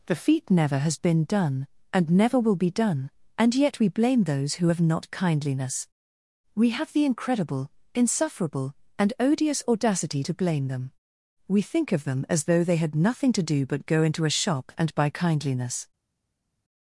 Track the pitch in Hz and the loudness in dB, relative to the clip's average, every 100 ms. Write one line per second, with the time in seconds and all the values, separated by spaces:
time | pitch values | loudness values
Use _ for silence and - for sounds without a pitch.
0 | - 160 - 320 - 180 151 139 156 - | -4 -2 2 0 2 2 2 0 -2 0
1 | 180 165 156 208 160 131 139 - _ 190 | 0 0 0 0 0 -2 -8 -14 _ -2
2 | 156 180 233 262 226 180 180 202 220 143 | 2 4 4 2 0 0 0 0 -2 -2
3 | 135 _ - - 226 254 285 - 214 196 | -6 _ -14 0 2 2 0 2 0 2
4 | 240 262 160 139 139 - 170 170 165 160 | 2 2 2 0 -2 0 0 2 2 0
5 | - - 185 156 143 135 131 - - _ | -6 -4 0 0 -2 -4 -4 -8 -10 _
6 | _ _ _ _ _ 208 240 240 311 302 | _ _ _ _ _ 0 0 0 -4 0
7 | 294 233 - 240 151 135 139 - _ 247 | 0 0 -2 -2 -2 -4 -6 -12 _ 0
8 | 240 - 311 - 160 139 131 - - - | 0 0 -4 -2 -4 -4 -6 -8 -20 -2
9 | 202 - 254 311 311 277 - 226 233 190 | -2 2 0 2 0 -2 -2 0 0 0
10 | 160 139 135 170 185 151 135 127 127 _ | -2 -4 -4 -2 -2 0 -2 -6 -8 _
11 | _ _ _ _ - 202 - 330 302 151 | _ _ _ _ -2 0 0 -2 0 -2
12 | 143 131 - 170 - 170 175 165 160 151 | -2 -4 -2 -2 2 2 2 0 0 2
13 | 196 247 269 208 160 143 131 139 - 160 | 0 2 0 0 0 0 0 -4 0 2
14 | 160 156 156 - - 131 - - 165 - | 2 0 -2 0 -2 -4 -6 -4 -2 0
15 | 147 - 175 156 139 127 123 - - _ | -2 0 0 0 0 -2 -4 -8 -12 _
16 | _ _ _ _ _ _ _ _ | _ _ _ _ _ _ _ _